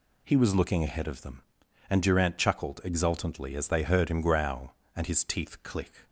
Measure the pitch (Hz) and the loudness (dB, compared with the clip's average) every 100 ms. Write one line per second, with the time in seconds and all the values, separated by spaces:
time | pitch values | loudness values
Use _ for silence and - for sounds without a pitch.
0 | _ _ - 139 117 95 87 90 76 78 | _ _ 0 4 6 4 2 2 0 -2
1 | 73 69 71 67 _ _ _ _ - 98 | -6 -8 -12 -16 _ _ _ _ -2 2
2 | 92 92 90 - 104 - 76 - 92 85 | 4 4 4 2 -2 0 -6 -8 -6 0
3 | 85 82 85 - 67 69 73 82 76 92 | 0 0 -4 -6 -8 -6 -2 -2 2 2
4 | 82 82 82 78 73 64 67 _ _ - | 2 0 2 2 0 -6 -10 _ _ -8
5 | 80 80 - - 76 - - 82 - - | -4 -4 -4 -6 -6 -12 -8 -8 -8 -16
6 | _ | _